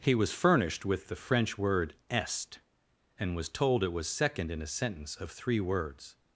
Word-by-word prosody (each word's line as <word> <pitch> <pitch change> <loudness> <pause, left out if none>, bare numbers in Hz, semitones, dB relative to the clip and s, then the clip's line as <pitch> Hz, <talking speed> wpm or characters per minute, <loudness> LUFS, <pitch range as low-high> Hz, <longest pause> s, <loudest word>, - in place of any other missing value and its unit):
He 135 -3 +5
was 105 -7 +2
furnished - - +4
with - - -2
the - - -4
French 115 -4 +1
word 95 -6 +1 0.2
'est', - - -1 0.6
and 90 -1 -2
was 80 -1 -4
told 130 - +2
it 90 -2 0
was 85 -1 -3
second 145 - 0
in 85 -1 -5
a 80 - -7
sentence 80 -4 -4
of - - -9
three 120 -3 -1
words. 90 -7 -3
95 Hz, 190 wpm, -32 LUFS, 80-120 Hz, 0.6 s, He